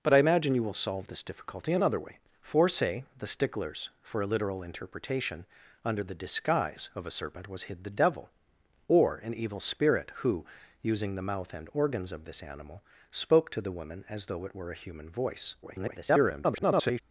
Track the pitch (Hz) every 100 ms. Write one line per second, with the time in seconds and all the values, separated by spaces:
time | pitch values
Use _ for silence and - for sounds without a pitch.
0 | 156 139 151 170 151 127 110 95 - 95
1 | 92 - - - - 92 151 175 170 101
2 | - - _ _ - 151 180 - 101 101
3 | 135 - 104 - 135 107 82 - - _
4 | - 110 101 110 101 95 87 82 - -
5 | - 131 - 80 - - - _ 117 104
6 | 95 85 90 - - 160 80 - - 101
7 | 85 - 78 90 92 95 - 90 98 104
8 | 165 143 - _ _ _ _ _ - 170
9 | 95 - 113 113 113 101 - - 151 110
10 | - - 127 90 - - - _ 110 107
11 | 101 95 95 98 90 82 80 147 147 120
12 | 92 80 78 76 76 71 73 92 _ -
13 | _ - - 160 160 - 95 87 78 87
14 | - 107 92 90 95 95 87 85 - 78
15 | 78 87 127 - - - - - 98 -
16 | - 147 113 71 101 113 190 175 - 123
17 | _